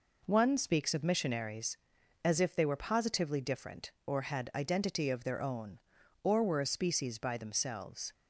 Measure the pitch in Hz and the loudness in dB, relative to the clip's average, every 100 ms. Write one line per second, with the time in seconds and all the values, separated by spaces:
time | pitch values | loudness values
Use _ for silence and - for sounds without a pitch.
0 | _ _ - 214 247 277 - 160 - 151 | _ _ 2 4 6 2 2 0 0 -2
1 | 156 180 143 117 110 107 - - _ _ | 0 0 0 -2 -4 -6 -8 -8 _ _
2 | _ _ 170 160 180 - 151 139 - 226 | _ _ 2 4 2 4 2 0 0 0
3 | 226 - 156 143 131 127 - - - _ | 2 0 0 0 -2 -4 -6 -12 -16 _
4 | - 139 127 143 120 135 143 180 196 - | -2 -2 0 -4 -2 -4 0 0 0 0
5 | 143 123 123 127 139 123 107 95 _ _ | 0 0 -2 -2 -2 -4 -8 -12 _ _
6 | _ _ 180 214 220 151 139 - 180 - | _ _ 2 2 4 2 0 0 0 0
7 | 131 113 131 120 113 - 131 110 92 - | -2 -4 -4 -4 -4 -4 -2 -4 -8 -10
8 | - _ | -12 _